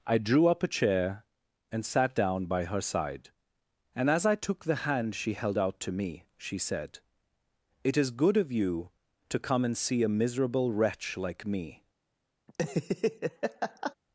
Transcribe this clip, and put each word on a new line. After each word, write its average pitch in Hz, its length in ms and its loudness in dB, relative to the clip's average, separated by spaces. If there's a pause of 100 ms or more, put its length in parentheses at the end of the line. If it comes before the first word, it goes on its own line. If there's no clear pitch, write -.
I 117 120 2
drew 123 300 4
up 170 160 2
a 185 40 0
chair, 98 580 2 (460)
and 113 140 -4
sat 127 300 2
down 95 300 2
by 90 200 0
her 95 160 -2
side, 73 480 -6 (680)
and 127 140 2
as 165 160 0
I 214 80 4
took - 320 -4
the 151 220 -2
hand 120 260 -2
she - 200 -4
held 104 260 0
out 95 220 -2
to 101 100 -4
me, 92 340 -6 (120)
she - 200 -8
said: 78 420 -6 (840)
"It 135 140 2
is 135 120 2
good 160 280 2
of 165 120 0
you 92 420 0 (360)
to 127 100 -2
come 127 240 0
and 120 140 0
see 123 260 0
a 110 60 4
miserable 123 640 0
wretch 104 460 0
like 92 280 -6
me. 92 380 -6 (2250)